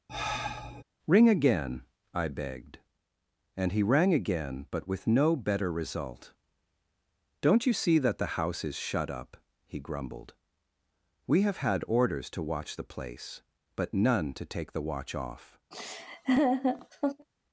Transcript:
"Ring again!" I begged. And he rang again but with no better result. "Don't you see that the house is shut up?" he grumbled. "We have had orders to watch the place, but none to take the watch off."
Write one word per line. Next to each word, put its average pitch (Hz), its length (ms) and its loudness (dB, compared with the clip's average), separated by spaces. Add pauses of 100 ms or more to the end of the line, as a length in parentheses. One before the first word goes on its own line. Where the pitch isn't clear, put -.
(1080)
"Ring 220 200 8
again!" 92 560 2 (300)
I 85 140 0
begged. 67 500 -8 (800)
And 92 160 0
he 104 120 2
rang 156 300 4
again 78 560 -2
but 87 180 -4
with 95 200 -2
no 143 280 4
better 101 360 -2
result. 76 640 -6 (1080)
"Don't 185 240 4
you 247 80 4
see 165 240 2
that 123 200 2
the - 200 -2
house 87 260 -2
is 73 120 -4
shut 78 340 -2
up?" 64 280 -10 (280)
he 78 140 -8
grumbled. 67 560 -8 (920)
"We 170 160 4
have 208 160 0
had 104 300 0
orders 107 440 2
to 90 100 -4
watch 76 360 -4
the 78 80 -8
place, - 580 -10 (360)
but 92 160 -2
none 98 400 2
to - 120 -8
take - 280 -6
the 80 80 -2
watch 73 340 -6
off." 62 420 -8 (2000)